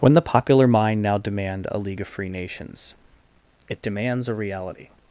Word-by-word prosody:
When 130 +4 +8
the 170 - +9
popular 135 -4 +5
mind 110 -2 +4
now 100 0 +2
demand 100 -2 -5
a - - -2
League 100 -1 -6
of - - -7
Free 100 -1 -8
Nations 90 -1 -7 0.7
it - - -8
demands 125 +4 -2
a 115 - -2
reality. 100 -4 -7
105 Hz, 175 wpm, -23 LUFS, 95-115 Hz, 0.7 s, the